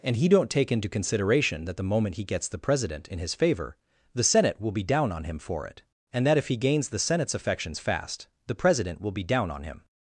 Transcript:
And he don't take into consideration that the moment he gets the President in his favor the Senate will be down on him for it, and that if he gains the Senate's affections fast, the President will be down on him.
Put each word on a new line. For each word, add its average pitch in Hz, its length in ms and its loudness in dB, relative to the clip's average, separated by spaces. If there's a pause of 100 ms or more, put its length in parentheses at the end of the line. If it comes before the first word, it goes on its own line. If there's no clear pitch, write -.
And 123 120 0
he 135 120 2
don't 175 220 6
take 139 220 2
into 107 180 0
consideration 101 760 0
that 87 120 -6
the 92 60 -4
moment 104 320 2
he 110 80 -6
gets 90 240 -4
the - 100 -8
President 98 500 -2
in 90 120 -8
his 82 160 -4
favor 110 420 0 (360)
the 120 100 0
Senate 196 360 4
will 107 120 0
be 98 120 -2
down 131 280 2
on 80 120 -6
him 78 160 -6
for 78 260 -6
it, - 180 -16 (280)
and 123 140 0
that 151 120 6
if 135 100 0
he 131 80 0
gains 135 340 0
the 107 80 -4
Senate's 160 380 0
affections 90 440 -4
fast, - 480 -4 (200)
the 120 80 -4
President 113 440 0
will 101 120 -4
be 95 120 -6
down 104 280 0
on 71 120 -8
him. 73 200 -12 (200)